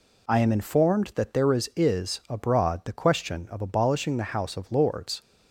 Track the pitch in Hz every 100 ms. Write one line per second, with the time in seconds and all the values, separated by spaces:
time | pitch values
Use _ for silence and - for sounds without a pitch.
0 | _ _ - 117 117 107 - 151 160 208
1 | 202 - 110 127 139 127 - - 160 92
2 | 92 - _ 110 120 123 85 87 - -
3 | 170 156 - 85 85 107 101 107 120 143
4 | - 131 104 107 92 - 95 127 147 -
5 | - - _ _ _